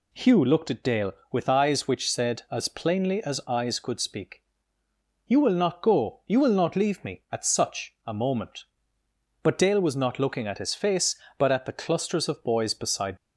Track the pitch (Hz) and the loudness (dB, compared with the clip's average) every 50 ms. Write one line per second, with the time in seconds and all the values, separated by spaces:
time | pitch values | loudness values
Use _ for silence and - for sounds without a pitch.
0 | _ _ _ - - 254 254 196 135 120 156 160 - - 135 - _ 131 117 107 | _ _ _ 2 4 6 6 8 6 6 4 2 2 -4 -6 -2 _ -2 0 0
1 | 101 95 - _ _ _ - 123 - - 131 135 139 147 147 135 - - 127 - | -2 -4 -6 _ _ _ -4 -2 0 2 2 4 4 2 0 0 0 -2 -2 -2
2 | - - - - 120 120 120 - - _ 127 120 - - _ - - 160 180 190 | -2 -4 -2 -2 -2 -2 -2 -6 -8 _ -8 -6 -6 -8 _ -4 -2 -2 0 0
3 | 190 185 190 208 - 147 135 131 - - 123 120 123 123 113 - - - 120 - | 0 -2 -2 -4 -4 -6 -6 -6 -4 -4 -2 -2 -2 -2 -6 -6 -6 -6 -6 -6
4 | - - - 107 95 _ - _ _ _ _ _ _ _ _ _ _ _ _ _ | -6 -8 -8 -12 -12 _ -18 _ _ _ _ _ _ _ _ _ _ _ _ _
5 | _ _ _ _ _ _ 220 294 294 240 180 175 175 170 - - - 226 202 151 | _ _ _ _ _ _ 2 4 4 4 2 2 0 -2 -2 0 2 4 4 4
6 | 113 92 - _ _ - 185 254 302 254 208 190 180 160 - 185 214 208 190 - | 2 -2 -6 _ _ 0 2 2 4 4 4 4 2 2 2 0 0 0 -2 -4
7 | - 104 92 - _ _ - - - - - - 143 - - - - - _ _ | -8 -12 -12 -12 _ _ -10 -6 -4 -2 0 0 0 -2 -2 -12 -14 -14 _ _
8 | _ 117 107 104 120 135 135 113 92 - _ - - _ _ _ _ _ _ _ | _ -8 -4 -2 -2 -2 -2 -2 -4 -6 _ -20 -20 _ _ _ _ _ _ _
9 | _ _ _ _ _ _ _ _ _ 156 - - 180 190 208 202 185 156 123 139 | _ _ _ _ _ _ _ _ _ -2 2 2 2 2 2 2 0 0 0 0
10 | 131 123 - - 135 139 - 131 113 104 98 - 101 - - - - 208 190 175 | -2 -2 -2 -2 -4 -2 -2 -4 -6 -6 -6 -6 -6 -8 -6 -2 -2 0 0 0
11 | - - - _ - - _ _ 143 135 135 131 - - - - - - 165 170 | 0 -2 -4 _ -14 -20 _ _ 2 2 2 0 -2 -8 -12 -10 -4 -4 -4 -4
12 | - - - 165 143 - 147 - _ 123 117 113 110 104 - _ 117 - - - | -2 -4 -4 -4 -2 -4 -6 -6 _ 0 0 0 0 -2 -4 _ -6 -6 -4 -4
13 | 101 98 95 _ _ _ _ | -4 -6 -6 _ _ _ _